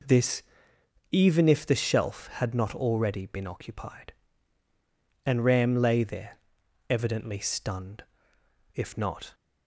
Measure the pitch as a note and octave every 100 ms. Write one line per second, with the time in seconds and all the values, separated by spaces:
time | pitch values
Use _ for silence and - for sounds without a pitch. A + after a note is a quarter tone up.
0 | C3+ B2+ - - _ _ _ _ _ _
1 | _ F#3 F#3+ D#3+ D#3+ C#3+ - C#3 - B2
2 | E2 - - - A#2+ A#2+ G#2+ - B2+ A2+
3 | A2 G2+ F#2+ G2+ F#2+ F2+ - - - -
4 | - _ _ _ _ _ _ _ _ _
5 | _ _ - B2 A#2+ B2+ A#2+ B2 A#2+ A#2
6 | A2 F#2+ G#2+ - _ _ _ _ _ A#2+
7 | A#2 A2+ A2 G2+ - - - F#2+ F#2 G#2+
8 | - _ _ _ _ _ _ - G#2+ -
9 | G2+ D#2+ - _ _ _